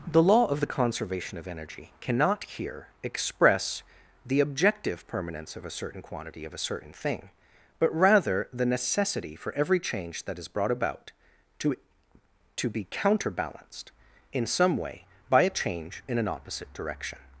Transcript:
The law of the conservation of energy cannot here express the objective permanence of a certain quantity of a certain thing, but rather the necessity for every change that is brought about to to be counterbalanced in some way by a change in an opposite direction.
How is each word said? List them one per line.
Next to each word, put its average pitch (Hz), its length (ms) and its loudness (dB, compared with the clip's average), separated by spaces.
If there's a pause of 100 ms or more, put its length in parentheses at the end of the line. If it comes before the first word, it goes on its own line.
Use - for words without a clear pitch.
The 160 160 6
law 214 240 6
of 143 120 -2
the 139 80 0
conservation 101 680 -2
of 85 100 -8
energy 80 440 -12 (100)
cannot 147 440 2
here - 420 -8 (160)
express - 800 2 (420)
the 127 140 2
objective 143 680 0
permanence 82 480 -6
of 90 80 -10
a 85 60 -8
certain 90 320 -8
quantity 80 420 -10
of 80 100 -10
a 87 100 -8
certain 78 280 -6
thing, - 380 -6 (500)
but 160 160 4
rather 160 560 4
the 123 140 -2
necessity 123 680 -2
for - 180 -8
every 160 260 2
change 85 460 -6
that 87 140 -6
is 80 80 -10
brought 107 240 0
about 104 400 -4 (480)
to 139 160 2 (840)
to 127 120 -2
be 107 200 -6
counterbalanced - 1000 -2 (420)
in 120 120 0
some 175 300 4
way 78 300 -6 (240)
by 131 140 8
a 190 60 4
change 87 580 -6
in 120 100 0
an 113 100 2
opposite - 460 -8
direction. - 460 -8 (200)